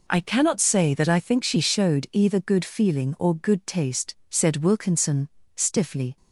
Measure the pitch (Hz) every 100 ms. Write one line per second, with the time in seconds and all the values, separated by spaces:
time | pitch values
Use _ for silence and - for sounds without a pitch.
0 | _ 180 - 226 311 240 - 202 160 139
1 | 156 170 - 247 - 170 - - 190 143
2 | - 202 202 196 - 190 - - 208 143
3 | 131 - 175 165 208 202 - 185 135 127
4 | - - _ - 170 147 165 214 - 165
5 | - 139 143 - - - - - 170 139
6 | 127 - _